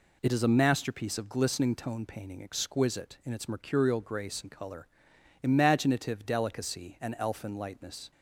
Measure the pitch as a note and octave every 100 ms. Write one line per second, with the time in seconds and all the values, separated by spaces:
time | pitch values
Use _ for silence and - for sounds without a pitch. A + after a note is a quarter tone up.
0 | _ _ B2 B2 A#2 A#2+ C#3 C3+ - -
1 | G#2+ - G2+ B2+ C3 - B2+ A2+ - A2+
2 | A2 G#2+ G2 F#2 G2+ - - C3+ B2+ G#2
3 | F2 - - A2+ - A2 - C#3+ C3 A#2
4 | G2+ G#2+ G2+ - G2 - G2 F2 - _
5 | _ _ _ _ B2+ C#3 D3 D3+ C#3 B2+
6 | - G#2 G#2+ A#2 A2 - - - F2 -
7 | A#2 A#2 A2 A2 G#2+ G2+ G2+ F#2+ F2+ -
8 | - _